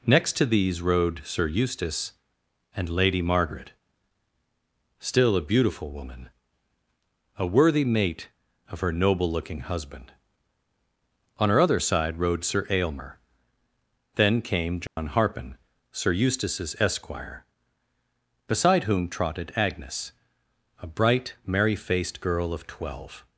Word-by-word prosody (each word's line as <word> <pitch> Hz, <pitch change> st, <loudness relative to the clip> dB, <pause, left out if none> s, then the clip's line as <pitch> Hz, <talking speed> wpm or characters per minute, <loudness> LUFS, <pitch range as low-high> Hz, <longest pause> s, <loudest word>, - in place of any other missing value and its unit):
Next 160 Hz, +8 st, +5 dB
to 155 Hz, -, +4 dB
these 95 Hz, -6 st, +1 dB
rode 85 Hz, -1 st, +1 dB
Sir 90 Hz, -, -2 dB
Eustace 85 Hz, -2 st, -2 dB, 0.6 s
and 90 Hz, -2 st, -4 dB
Lady 90 Hz, +1 st, +2 dB
Margaret, 85 Hz, -1 st, -1 dB, 1.3 s
still 125 Hz, -5 st, +3 dB
a 85 Hz, -5 st, -1 dB
beautiful 110 Hz, -, +1 dB
woman, 65 Hz, -3 st, -13 dB, 1.1 s
a -, -, -2 dB
worthy 150 Hz, -, +5 dB
mate 105 Hz, -, 0 dB, 0.4 s
of -, -, -9 dB
her 90 Hz, -3 st, -1 dB
noble 90 Hz, 0 st, +2 dB
looking 80 Hz, -1 st, -5 dB
husband. 75 Hz, -6 st, -9 dB, 1.2 s
On -, -, +2 dB
her -, -, +5 dB
other -, -, +5 dB
side 80 Hz, +1 st, +1 dB
rode 85 Hz, -1 st, -1 dB
Sir 100 Hz, +3 st, 0 dB
Aylmer; 80 Hz, -8 st, -2 dB, 1.0 s
then 110 Hz, +3 st, +4 dB
came 90 Hz, -6 st, -2 dB
John 80 Hz, -2 st, -8 dB
Harpen, 75 Hz, -, -1 dB, 0.3 s
Sir 90 Hz, -, 0 dB
Eustace's 120 Hz, -5 st, -1 dB
esquire; -, -, -3 dB, 1.0 s
beside 175 Hz, -, +4 dB
whom 90 Hz, -5 st, 0 dB
trotted -, -, -4 dB
Agnes, -, -, -2 dB, 0.7 s
a 90 Hz, -, -11 dB
bright, 115 Hz, +9 st, +1 dB
merry 105 Hz, +3 st, +2 dB
faced 90 Hz, -2 st, -3 dB
girl 85 Hz, -1 st, -2 dB
of 85 Hz, -, -9 dB
twelve. -, -, -11 dB
90 Hz, 120 wpm, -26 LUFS, 85-110 Hz, 1.3 s, Next